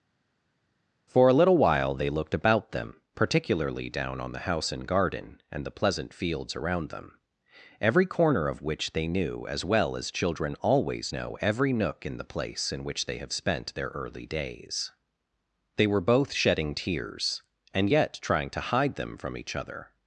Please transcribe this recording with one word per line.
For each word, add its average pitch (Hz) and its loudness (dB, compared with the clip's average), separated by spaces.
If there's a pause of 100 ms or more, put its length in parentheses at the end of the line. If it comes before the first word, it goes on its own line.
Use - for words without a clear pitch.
(1080)
For 127 8
a 131 8
little 185 8
while 71 4
they 71 0
looked 76 -2
about 107 2
them, 57 -8 (140)
particularly 78 0
down 65 -4
on 64 -6
the 64 -8
house 82 -2
and 65 -6
garden 90 0 (100)
and 71 -6
the 67 -6
pleasant 82 -2
fields 78 -4
around 82 -2
them, - -14 (640)
every 135 4
corner 147 2
of 67 -4
which 76 -4
they 82 0
knew 71 -2
as 73 -4
well 85 2
as 64 -6
children 78 -2
always 80 0
know 60 -6
every 120 2
nook 98 -2
in 65 -6
the 62 -8
place - -6
in 69 -6
which 71 -4
they 62 -6
have 65 -8
spent 69 -4
their 67 -4
early 60 -8
days. 64 -6 (840)
They 107 6
were 101 4
both 120 4
shedding 82 2
tears, - -4 (320)
and 98 2
yet 135 2
trying 73 0
to 76 -4
hide 127 0
them 58 -8
from 64 -8
each - -8
other. 73 -8 (180)